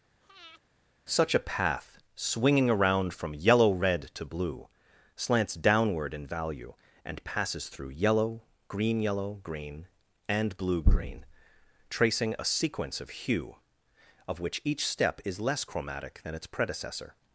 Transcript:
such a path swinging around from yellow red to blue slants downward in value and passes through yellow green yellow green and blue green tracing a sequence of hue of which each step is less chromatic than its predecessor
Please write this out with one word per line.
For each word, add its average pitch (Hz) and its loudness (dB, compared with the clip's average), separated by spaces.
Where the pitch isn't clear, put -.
such - 2
a - 2
path - -4
swinging 131 2
around 95 2
from 76 -6
yellow 107 6
red 90 0
to 85 -8
blue 76 -4
slants 117 2
downward 90 2
in 73 -8
value 76 -6
and - -10
passes - -4
through 67 -10
yellow 110 2
green 110 0
yellow 101 -2
green 76 -8
and 104 0
blue 90 0
green - 6
tracing 113 2
a - -8
sequence - -2
of - -12
hue 76 0
of 87 -4
which 85 -4
each 147 -2
step - -2
is 98 -4
less 135 -2
chromatic 69 -8
than 80 -8
its - -10
predecessor - -6